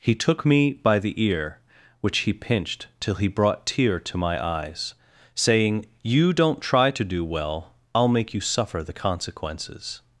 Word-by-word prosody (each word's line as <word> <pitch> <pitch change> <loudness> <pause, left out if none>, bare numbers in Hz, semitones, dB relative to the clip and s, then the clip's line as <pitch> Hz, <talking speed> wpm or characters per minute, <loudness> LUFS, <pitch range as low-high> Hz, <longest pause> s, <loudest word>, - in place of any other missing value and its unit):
He 115 - +3
took 165 +6 +1
me 145 -1 +5
by 110 -5 +3
the 105 0 -2
ear 80 -8 -1 0.4
which - - +1
he - - 0
pinched - - -3
till 105 - -2
he 100 +2 0
brought 105 +2 0
tear 115 -10 +2
to 85 - -7
my 85 -1 -1
eyes, 80 -1 -5 0.4
saying, 110 -2 +3 0.2
"You 150 +11 +4
don't 160 -2 +3
try 130 0 +4
to 130 -4 -3
do 90 -2 -3
well, 80 +1 -5 0.2
I'll 120 +2 +5
make 115 -2 +1
you 105 - -3
suffer - - -1
the - - -11
consequences." - - -6
105 Hz, 170 wpm, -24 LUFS, 85-125 Hz, 0.4 s, me